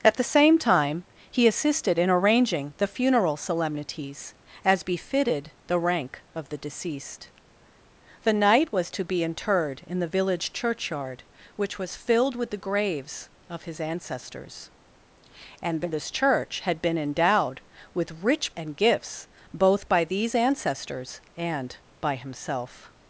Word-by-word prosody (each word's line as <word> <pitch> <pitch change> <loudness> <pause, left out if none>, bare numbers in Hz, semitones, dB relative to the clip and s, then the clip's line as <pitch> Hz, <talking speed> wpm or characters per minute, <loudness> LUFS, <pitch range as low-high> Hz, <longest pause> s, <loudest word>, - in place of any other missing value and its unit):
At 220 -1 +7
the 250 - +1
same 300 +5 +7
time 150 - +2 0.3
he 240 -2 +5
assisted 230 - +2
in 175 +2 +3
arranging 185 - +3
the 200 - +1
funeral 240 - +2
solemnities 150 -4 -5 0.3
as 190 -1 +4
befitted 180 - -1 0.2
the 175 0 +1
rank 170 -6 -2
of 160 -4 -9
the 150 - -7
deceased. 145 0 -8 0.9
The 225 - +4
knight 210 +9 +5
was 180 -4 -1
to 190 - -4
be 175 -1 -1
interred 165 -4 -1
in 180 +3 -5
the 175 - -1
village 190 0 -1
churchyard 150 - -4 0.3
which 200 -1 -3
was 185 -2 -6
filled 245 +2 +2
with 240 -1 -4
the 205 -2 -8
graves 195 -8 -3 0.2
of 170 -2 -10
his 165 -3 -10
ancestors. 160 -5 -8 0.9
And 165 -2 -2
this 160 -4 -4
church 270 0 +1
had 170 -4 -2
been 170 -1 +1
endowed 160 0 +2 0.3
with 165 0 -5
rich 290 +6 +1
and 155 -3 -8
gifts 215 +8 +1 0.3
both 190 +1 +3
by 175 -4 +4
these 210 +8 -2
ancestors 230 - -1 0.2
and 155 -7 -4 0.3
by 145 -3 0
himself. 130 -1 -8
175 Hz, 140 wpm, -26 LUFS, 155-210 Hz, 0.9 s, At